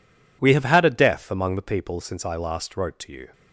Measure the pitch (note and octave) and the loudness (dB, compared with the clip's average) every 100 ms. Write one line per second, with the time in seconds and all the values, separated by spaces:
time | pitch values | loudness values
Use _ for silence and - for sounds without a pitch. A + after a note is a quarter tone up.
0 | _ _ _ _ C3 C#3+ C3 E3+ E3+ A#2+ | _ _ _ _ 4 4 4 4 4 4
1 | C3+ D#2 - F#2+ F#2 F#2+ - G2+ - F2 | 2 2 -6 -4 -2 -4 -4 -6 -4 -10
2 | - F2+ F2+ E2+ E2+ E2 - - F2 - | -8 -10 -8 -6 -6 -6 -8 -6 -8 -8
3 | - C2+ B1+ _ _ | -18 -18 -18 _ _